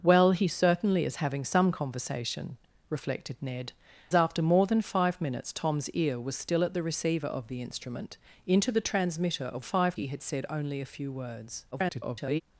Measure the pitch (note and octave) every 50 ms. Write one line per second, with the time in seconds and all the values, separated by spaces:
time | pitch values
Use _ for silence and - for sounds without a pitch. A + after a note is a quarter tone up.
0 | - E3+ F3+ F3+ F#3 F#3 F#3 E3+ - E3+ - - F3+ F3 F3 F3 - G3+ F#3+ F3+
1 | D3 C3 - - E3 C#3+ C#3 C#3 C3 - - F#3 F#3 F#3 E3 - D3+ C3 A#2+ B2+
2 | - - C#3+ B2+ A#2 - - - - - C3 - _ _ _ _ _ _ D#3 C#3
3 | - D3+ C3 - - - B2+ _ C#3+ C3 B2+ B2+ B2+ B2 - _ _ - - -
4 | - _ F3 F3 E3 D#3+ - - D#3+ E3 F3 F#3 G3 F#3+ A3+ A3+ G#3 - - F#3+
5 | F3+ F3+ F3 - E3+ C#3+ B2+ - - - - - - D#3+ D3 D3+ C3+ - - E3+
6 | E3 D3 B2+ A#2+ A#2+ C3+ C3 - - - E3+ E3 F3 E3 F3+ F3+ D#3+ E3 D#3 -
7 | - D#3+ E3 D#3+ D3 C#3 - C3+ A#2 - C3 B2 B2 A#2+ - - - B2+ A#2+ -
8 | A3+ - - _ _ - - _ _ - F#3 G3+ G3+ - G#3+ A3 - - - G3
9 | F#3 F3 D#3+ D#3+ F3+ F3 D#3+ - C#3 B2 - C3 - - - F#3 F3+ F3+ - -
10 | C#3+ B2+ C#3+ C#3 - - D3 C3+ C3 - D#3 D3+ D3 C#3+ C#3+ C#3 C3+ - - -
11 | C#3+ C#3 C3 C3 B2+ A#2+ A#2 A2+ A2 A2+ - - - _ - C3+ F#3 F3 - A#2
12 | - - B2 - D3 C3 C#3+ D#3+ _ _ _